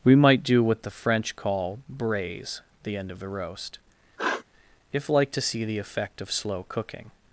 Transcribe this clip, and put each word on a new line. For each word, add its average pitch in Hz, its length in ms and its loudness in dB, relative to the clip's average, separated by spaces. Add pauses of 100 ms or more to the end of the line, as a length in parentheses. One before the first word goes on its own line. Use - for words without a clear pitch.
We 127 120 10
might 139 280 6
do 120 200 4
what 113 180 2
the 104 100 -10
French - 440 -2
call 98 520 -4
braise 104 720 -6 (220)
the 104 140 -6
end 95 140 -8
of 87 80 -12
the 95 100 -10
roast, 95 480 -10 (1160)
if 143 160 -6
like 143 240 2
to 135 80 -4
see 113 240 -4
the 107 140 -4
effect - 420 -8
of 98 100 -12
slow 95 380 -6
cooking. - 420 -8 (220)